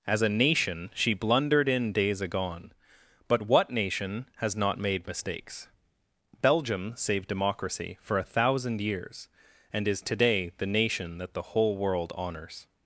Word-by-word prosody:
As 110 +2 +2
a 110 - +4
nation 105 - +3
she 115 - +2
blundered 135 +8 +3
in 125 -5 +1
days 100 0 +1
agone, 90 -2 -5 0.5
but 120 -3 +3
what 110 +5 +5
nation 105 0 -2
has 110 -3 -2
not 100 -2 0
made 95 -3 -2
mistakes? - - -7 0.7
Belgium 115 - +2
saved 100 -4 -1
democracy 100 0 -3
for - - -1
a - - 0
thousand 125 -2 +1
years 105 -4 -5 0.4
and 105 0 -2
is 100 -2 0
today 100 -6 +2
the - - -3
nation 100 -4 0
that 90 - -9
the - - -4
whole 110 -2 +1
world 95 -4 -1
honors. 85 -3 -9
105 Hz, 150 wpm, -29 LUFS, 95-115 Hz, 0.7 s, what